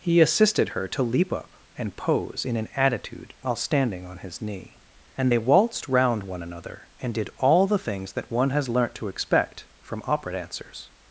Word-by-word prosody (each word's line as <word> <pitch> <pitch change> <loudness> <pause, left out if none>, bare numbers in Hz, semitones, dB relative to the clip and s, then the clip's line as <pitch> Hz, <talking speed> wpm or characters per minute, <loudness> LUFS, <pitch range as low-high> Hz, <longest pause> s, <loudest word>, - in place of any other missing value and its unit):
He 170 0 +4
assisted 165 +7 +5
her 95 - -4
to 130 - -1
leap 130 +10 +1
up - - -5 0.2
and - - -5
pose - - -1
in 120 -3 -2
an 110 0 -4
attitude 135 -4 -1
while - - -1
standing 120 -11 0
on 90 0 -12
his 90 -1 -10
knee, 105 -3 -9 0.3
and 130 -1 +1
they 120 -1 +4
waltzed 180 - +3
round 125 -4 +3
one 95 -2 -8
another 85 0 -11
and 120 -3 -4
did 110 -2 -3
all 160 +8 +6
the 205 0 +2
things 95 - -6
that - - -6
one 125 +3 +2
has 145 -2 0
learnt 120 0 +1
to 110 - -7
expect 95 - 0 0.2
from - - -9
opera - - -1
dancers. - - -8
125 Hz, 195 wpm, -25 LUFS, 100-140 Hz, 0.3 s, all